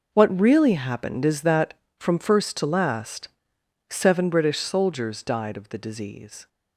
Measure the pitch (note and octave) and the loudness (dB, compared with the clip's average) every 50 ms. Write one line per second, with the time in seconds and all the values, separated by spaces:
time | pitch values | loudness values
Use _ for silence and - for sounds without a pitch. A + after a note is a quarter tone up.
0 | _ _ _ G#3 G#3+ - F#3+ F3+ G3 A#3 C#4 D#4+ D#4 C4 G3 D3 B2+ B2+ B2 A#2+ | _ _ _ 4 4 4 4 4 4 6 6 6 4 4 2 0 -2 -6 -6 -6
1 | - A#2 - B2+ C3+ D#3 D#3 C#3+ D3+ E3 D#3+ D#3 D#3 - - _ _ _ _ _ | -6 -6 -4 0 0 0 -2 0 0 2 2 2 0 -2 -6 _ _ _ _ _
2 | - - F3 E3 - - G#3+ G#3 G3 - - - E3 D3 D#3+ F#3+ F#3 D3 A2+ A2+ | -2 -2 -2 -2 2 2 2 2 0 -2 -6 -6 -4 -2 -2 0 0 -2 -2 -4
3 | A2 - - - - - _ _ _ _ _ _ _ _ _ _ _ _ - - | -8 -12 -14 -16 -18 -20 _ _ _ _ _ _ _ _ _ _ _ _ -10 2
4 | - F#3+ F3+ F3+ F3+ F3+ E3 E3 D#3 D3+ C#3+ - - - - F#3+ F#3+ F#3+ D#3 B2+ | 4 4 4 4 0 2 2 2 2 2 0 -2 -6 -4 -2 0 0 0 -2 -4
5 | A#2 A2 G#2+ - - - B2 A2+ A2 G#2+ G2+ G2+ G2+ _ - G#2 - A#2 G#2+ A2+ | -6 -6 -6 -8 -6 -4 -4 -4 -4 -6 -8 -10 -12 _ -12 -10 -10 -10 -10 -10
6 | G#2 G2 A2 B2 A2+ G#2 - - - _ _ _ _ _ _ | -12 -12 -12 -16 -18 -20 -20 -20 -20 _ _ _ _ _ _